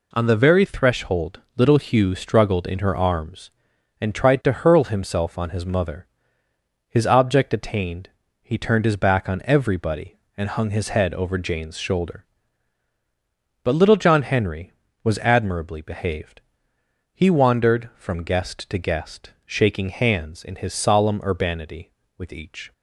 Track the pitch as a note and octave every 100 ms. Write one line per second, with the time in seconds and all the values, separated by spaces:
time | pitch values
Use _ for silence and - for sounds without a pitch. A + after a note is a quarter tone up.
0 | _ A2+ A#2 A2 C#3 F#3 G3 - B2+ -
1 | - F2+ D#2+ - _ - C3 D3 - A2+
2 | F#2+ F#2 - A2+ G2+ F#2 E2+ F2+ G2 E2+
3 | F#2 E2+ D#2 F#2 - _ _ _ _ _
4 | A2 - C3 C3 D3 A#2+ E3 E3+ B2 G2+
5 | F#2+ F2+ E2 - F2 F2+ F2+ F#2 F2 D2+
6 | - _ _ _ _ _ _ _ _ A#2+
7 | G#2+ B2 B2+ C#3 - A2+ - G#2+ F2+ F2
8 | F#2 _ _ _ _ A2 - A2+ A2 G#2
9 | G2+ F#2+ - F#2 - D3 A#2 F#2 E2 D2+
10 | F#2+ _ _ - G#2 - A2 G#2+ G2+ A2+
11 | F2+ F2 F2+ F#2+ F2+ E2 D#2+ - - F2+
12 | E2+ - _ _ _ _ _ _ _ _
13 | _ _ _ _ _ _ B2 D3+ G3 G#3+
14 | F3+ D#3 B2 C3 G2 D#2 F2+ _ _ _
15 | A2+ G2+ A2+ A#2+ G#2 F2 D#2 D#2 - F2
16 | F2+ D#2 - _ _ _ _ _ _ _
17 | _ _ F#3 D#3+ B2+ A#2+ A#2 A#2 A#2+ _
18 | - E2+ E2+ F2+ - - - F#2+ F2 D#2
19 | - - - _ _ - G#2 - F#2+ -
20 | A#2+ F#2+ D2+ E2+ - F#2+ F#2+ - - G#2
21 | G#2+ G#2 F#2+ F2+ F2+ E2 D#2 E2+ - _
22 | _ _ F#2 D#2 D#2+ - - _